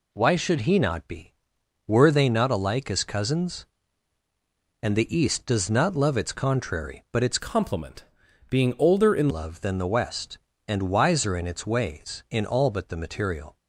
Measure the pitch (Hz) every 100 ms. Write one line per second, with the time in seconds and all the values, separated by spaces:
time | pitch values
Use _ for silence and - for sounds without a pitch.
0 | _ 101 120 175 - 156 110 196 104 82
1 | _ 82 - _ _ _ _ _ - 110
2 | 151 147 135 113 127 107 95 113 - 95
3 | - 104 107 160 180 - - _ _ _
4 | _ _ _ _ _ _ _ _ 110 104
5 | 113 165 165 - - 117 92 110 180 160
6 | 143 123 - - 135 131 - 85 69 -
7 | _ 117 - - - 226 202 87 67 -
8 | - _ _ _ _ 127 127 120 156 196
9 | 214 - 147 80 80 82 101 95 90 117
10 | 104 - - - _ _ - 101 95 101
11 | 151 165 107 90 87 87 107 117 98 76
12 | - - _ 113 107 120 139 98 - 85
13 | 85 - 101 80 71 _